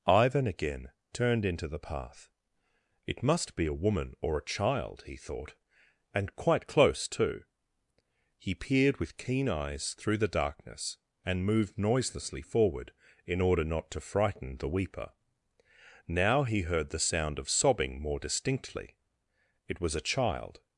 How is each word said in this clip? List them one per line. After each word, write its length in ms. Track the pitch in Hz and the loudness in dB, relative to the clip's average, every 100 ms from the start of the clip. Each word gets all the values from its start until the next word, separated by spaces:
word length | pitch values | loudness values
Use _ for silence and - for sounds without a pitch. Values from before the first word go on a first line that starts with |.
| - | 8
Ivan 400 | 98 127 143 123 | 6 6 4 0
again 420 | - 76 65 62 _ _ | -2 -4 -4 -10 _ _
turned 320 | - 120 117 | -2 2 2
into 220 | 101 85 78 | 2 -2 -4
the 120 | 78 | -8
path. 520 | - 73 60 - - _ _ _ _ _ _ _ | -6 -8 -8 -16 -20 _ _ _ _ _ _ _
"It 160 | - - | -10 -2
must 340 | 123 170 - | 0 0 -2
be 120 | - 80 | -2 -2
a 120 | 73 | 2
woman 360 | 101 98 65 67 | 2 2 -2 -4
or 200 | 73 76 | -2 -2
a 60 | |
child," 580 | - - 104 135 57 50 | -4 -2 0 0 -4 -10
he 100 | - | -14
thought, 380 | 65 - 67 - - _ _ _ _ _ | -14 -10 -8 -10 -16 _ _ _ _ _
"and 240 | 101 98 | -4 -4
quite 300 | - - 151 | -2 2 2
close 420 | - - 117 - - | 2 6 6 4 -8
too." 360 | - 110 - - _ _ _ _ _ _ _ _ _ | 0 0 0 -12 _ _ _ _ _ _ _ _ _
He 160 | - | -6
peered 420 | 87 - 135 139 - | -6 0 4 4 2
with 240 | 82 - | -6 -6
keen 260 | - 131 139 | -4 -2 0
eyes 460 | 78 71 71 - | -2 -4 -6 -8
through 240 | - - 104 | -6 -2 0
the 100 | 104 | 2
darkness 720 | 82 71 - - - - - _ _ | 2 -2 -4 -18 -10 -10 -10 _ _
and 220 | 95 92 | -4 0
moved 320 | 98 110 101 - | 2 2 0 0
noiselessly 640 | 101 127 - - - 67 | 2 2 0 -6 -8 -10
forward, 540 | - 117 104 67 60 _ - _ | -2 2 2 2 -12 _ -20 _
in 160 | - 90 | -4 2
order 240 | 92 87 | 4 4
not 260 | 78 80 - | 2 -2 -4
to 100 | 78 | -12
frighten 560 | - 101 104 - 65 65 | -2 0 0 -2 -10 -6
the 120 | - | -2
weeper. 420 | 92 92 - 53 _ _ _ _ _ _ _ - - - | -2 -2 -6 -12 _ _ _ _ _ _ _ -20 -18 -4
Now 380 | 87 98 135 | 0 4 4
he 160 | 131 107 | 2 0
heard 300 | 85 82 73 | 2 0 0
the 140 | 80 | -2
sound 320 | - 85 78 71 | 0 0 0 -4
of 120 | 67 | -2
sobbing 500 | - 143 113 65 65 | 2 2 2 -2 -4
more 220 | 76 71 | -4 -4
distinctly; 760 | 73 - - 131 - - - _ _ _ _ _ _ _ - | -4 -4 -2 -4 -6 -12 -12 _ _ _ _ _ _ _ -10
it 140 | - | -4
was 140 | 85 | -2
a 120 | 78 - | -2 -2
child. 540 | - 117 65 50 - _ | 0 0 -2 -8 -18 _